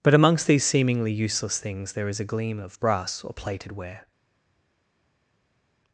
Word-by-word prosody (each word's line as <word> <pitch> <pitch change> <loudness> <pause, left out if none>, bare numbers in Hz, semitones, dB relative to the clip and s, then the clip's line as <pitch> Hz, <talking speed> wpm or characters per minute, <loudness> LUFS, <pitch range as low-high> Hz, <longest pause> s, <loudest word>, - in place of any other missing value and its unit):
But 145 0 +8
amongst 160 +1 +6
these 145 -4 +5
seemingly 120 -6 +2
useless 110 0 -1
things 100 -2 -8
there 105 -1 -4
is 100 +2 -5
a 110 - -4
gleam 110 0 -5
of 100 +1 -14
brass 100 -6 -1
or - - -12
plated 100 0 -9
ware. 90 -2 -13
110 Hz, 150 wpm, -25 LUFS, 100-125 Hz, -, But